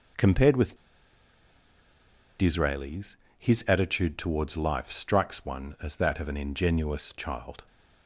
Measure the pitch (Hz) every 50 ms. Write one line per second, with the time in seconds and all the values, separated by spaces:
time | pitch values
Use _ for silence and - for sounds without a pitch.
0 | _ _ _ - - 98 92 - 131 143 139 127 110 - - _ _ _ _ _
1 | _ _ _ _ _ _ _ _ _ _ _ _ _ _ _ _ _ _ _ _
2 | _ _ _ _ _ _ _ - 98 87 73 85 76 71 69 69 69 71 76 95
3 | 101 - - _ _ _ _ _ - 120 117 113 - - 95 90 95 90 - -
4 | 92 82 76 - - 92 78 76 78 71 - 80 78 78 71 64 - - - -
5 | - - 104 98 90 - - - - 71 65 67 67 69 76 _ - 76 - -
6 | 90 78 73 - 80 73 71 73 71 71 69 - 92 87 85 80 78 73 73 71
7 | - - - - - 80 67 62 - - - - - _ _ _ _ _ _ _
8 | _